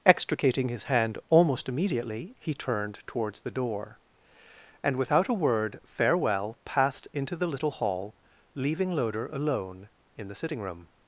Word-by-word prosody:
Extricating 135 -8 +5
his 120 - -4
hand 115 -6 +2
almost 160 -6 +6
immediately, 125 - -2
he 155 - -3
turned 105 -7 -3
towards 110 -4 -4
the - - -6
door 115 -5 -4 0.8
and 140 - +2
without 130 - +3
a - - +3
word 115 - +1
farewell 105 +2 +1
passed 135 -1 +1
into 140 +3 -3
the 175 +1 -1
little 150 -1 -1
hall, 100 -3 -3 0.4
leaving 160 +7 0
Loder 115 -6 -1
alone 105 -10 -3 0.3
in 110 - -9
the 100 - -10
sitting 160 -5 -4
room. 85 -4 -8
125 Hz, 145 wpm, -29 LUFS, 110-150 Hz, 0.8 s, almost